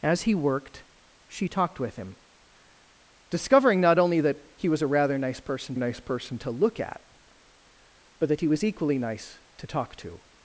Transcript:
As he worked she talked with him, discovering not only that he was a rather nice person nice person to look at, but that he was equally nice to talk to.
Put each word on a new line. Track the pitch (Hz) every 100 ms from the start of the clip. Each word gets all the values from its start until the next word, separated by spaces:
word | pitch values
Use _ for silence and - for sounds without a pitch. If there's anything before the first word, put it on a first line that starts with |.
As | 147 175
he | 233
worked | 202 143 135 - - - _ _ _ _
she | - 190
talked | 190 175 -
with | 120
him, | - 95 95 _ _ _ _ _ _ _ _ _ _ _
discovering | 175 - 269 262 185
not | 175 170
only | 175 170
that | 147 139 - -
he | 180
was | 156
a | 147
rather | 147 143 139
nice | 131 123
person | - 131 -
nice | 127 123 120
person | - 123 - 120
to | 127
look | 120 220 -
at, | 101 - _ - _ _ _ _ _ _ _ _ _ _
but | 151
that | 147
he | 160
was | 151
equally | 214 - 151 139
nice | 117 107 - - - -
to | -
talk | 156 120 -
to. | 90 87 _ _